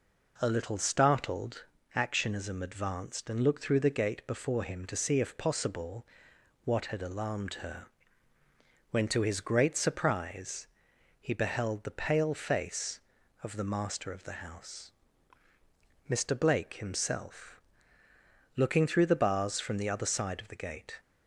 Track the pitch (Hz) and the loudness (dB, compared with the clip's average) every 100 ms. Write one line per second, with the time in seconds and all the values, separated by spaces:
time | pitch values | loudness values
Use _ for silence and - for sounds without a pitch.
0 | _ _ _ - 123 113 - 101 - - | _ _ _ -2 2 2 0 -2 0 6
1 | 139 143 - 92 113 - - _ _ 127 | 6 6 0 -4 -6 -10 -18 _ _ -2
2 | 123 - 117 101 98 95 90 98 101 90 | 0 0 0 -2 -4 -4 -6 -4 -4 -4
3 | 98 - - 113 127 143 - 139 143 139 | -6 -10 -4 2 4 2 2 4 4 2
4 | 104 - - 113 - 120 98 90 92 101 | 0 -2 -8 -6 -2 -2 -2 -6 -6 -4
5 | - 139 113 - 160 143 113 90 85 104 | 2 2 2 0 -2 0 -4 -4 -8 -10
6 | - - - _ _ _ - 117 - 101 | -14 -20 -20 _ _ _ 0 0 0 -6
7 | 90 95 107 107 98 - 87 80 - _ | -4 -4 -4 -4 -6 -6 -10 -10 -16 _
8 | _ _ _ _ _ _ _ _ _ 117 | _ _ _ _ _ _ _ _ _ 2
9 | 107 123 107 95 - 117 147 - - - | 2 2 2 0 2 4 4 4 0 2
10 | - 101 85 92 95 - - _ _ _ | 0 0 -4 -10 -10 -12 -14 _ _ _
11 | _ _ - 113 104 - 117 107 - - | _ _ -6 -2 0 0 0 -2 -6 -6
12 | - 156 156 147 - 117 82 - - - | 2 4 4 -2 0 0 0 -6 -6 -8
13 | _ _ _ _ 110 104 101 101 101 - | _ _ _ _ -8 -4 -2 -2 -2 -6
14 | - 92 - 98 87 78 - - - _ | -8 -10 -10 -10 -10 -12 -14 -14 -16 _
15 | _ _ _ _ _ _ _ _ _ _ | _ _ _ _ _ _ _ _ _ _
16 | - 123 - 123 160 123 - - 101 90 | -4 -2 0 2 4 4 0 -8 -6 -2
17 | - - - - - - _ _ _ _ | -2 -2 -6 -16 -20 -20 _ _ _ _
18 | _ - _ _ _ - 131 160 156 - | _ -20 _ _ _ 0 4 4 4 4
19 | 170 165 104 98 101 - - 104 101 104 | 6 6 6 4 0 -2 -2 -2 0 0
20 | 101 - 101 92 - - 90 76 - - | 0 0 -2 -4 -10 -10 -8 -8 -12 -16
21 | _ _ | _ _